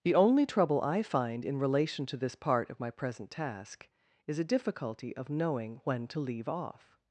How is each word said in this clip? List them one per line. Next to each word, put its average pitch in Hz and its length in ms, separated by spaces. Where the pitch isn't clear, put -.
The 170 120
only 254 320
trouble 151 340
I 180 220
find 120 420
in 139 160
relation 139 460
to 139 100
this 127 180
part 123 360
of 135 100
my 120 100
present 117 400
task 113 600
is 151 140
a 165 60
difficulty 139 720
of 127 120
knowing 139 560
when 120 240
to 151 120
leave 117 260
off. - 520